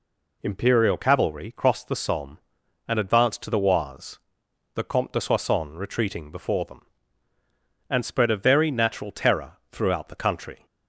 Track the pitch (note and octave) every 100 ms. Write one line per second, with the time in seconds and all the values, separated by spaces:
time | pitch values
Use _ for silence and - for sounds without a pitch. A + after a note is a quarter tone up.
0 | _ _ _ _ A2+ F#2+ B2 A#2+ A2 F2+
1 | C3 C3+ F2 D2+ F#2 - C3+ - - -
2 | - E2 C#2+ D#2 _ _ _ _ - A2
3 | F#2+ A#2 A#2+ - - G#2+ G2 F2+ C#2 C2+
4 | - - _ _ _ _ _ - - B2+
5 | B2+ A#2 - A2+ - G2 D2+ D#2+ G2+ -
6 | A2 F#2 D2+ F2 - G2 E2+ C2 _ _
7 | _ _ _ _ _ _ _ _ _ C3
8 | - - A#2+ G#2 B2 C#3+ D#3+ A#2+ A#2 -
9 | G#2 - B2+ F2 C#2 _ _ - G2+ E2+
10 | - - A2 F2 - C2+ _ _